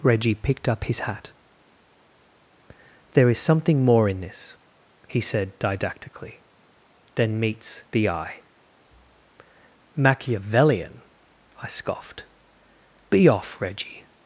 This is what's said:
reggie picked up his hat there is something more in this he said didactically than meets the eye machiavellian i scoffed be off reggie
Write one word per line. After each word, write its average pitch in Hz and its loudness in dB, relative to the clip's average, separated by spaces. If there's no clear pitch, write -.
reggie 117 2
picked - -4
up 117 -4
his - -4
hat - -10
there 127 6
is 117 2
something 160 2
more 113 6
in 95 -4
this - -14
he 123 -4
said 98 -4
didactically - -6
than 110 0
meets 110 -4
the 107 0
eye 82 -8
machiavellian 120 0
i - -12
scoffed - -10
be 196 6
off - 0
reggie - -10